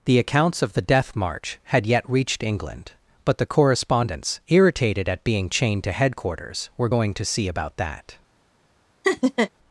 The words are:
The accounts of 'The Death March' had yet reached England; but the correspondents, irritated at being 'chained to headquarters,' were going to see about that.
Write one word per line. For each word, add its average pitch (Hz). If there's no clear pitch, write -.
The 123
accounts 151
of 110
'The -
Death 131
March' 90
had 120
yet 117
reached 131
England; 92
but 135
the 123
correspondents, 123
irritated 135
at 92
being 101
'chained 104
to 95
headquarters,' 95
were 120
going 110
to 107
see 104
about 85
that. -